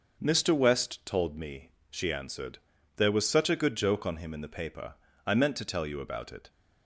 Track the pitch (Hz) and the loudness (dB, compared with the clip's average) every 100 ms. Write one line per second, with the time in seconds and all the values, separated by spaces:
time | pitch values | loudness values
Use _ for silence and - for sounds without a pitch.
0 | _ _ 139 165 - 151 123 123 - - | _ _ 0 2 4 6 6 6 0 -8
1 | - 98 85 76 76 69 67 _ _ - | -2 0 0 -4 -10 -12 -16 _ _ -4
2 | 90 73 67 - 64 - _ _ _ - | -2 -2 -6 -10 -10 -12 _ _ _ 2
3 | 104 104 - 156 156 160 151 113 98 104 | 4 4 4 2 2 0 0 2 2 2
4 | 95 80 82 78 76 - 80 - - - | -2 -6 -8 -8 -10 -8 -10 -8 -14 -14
5 | _ _ - 107 147 131 117 90 78 71 | _ _ 0 2 2 0 -6 -4 -4 -6
6 | 67 58 58 55 - _ _ _ | -8 -8 -10 -16 -20 _ _ _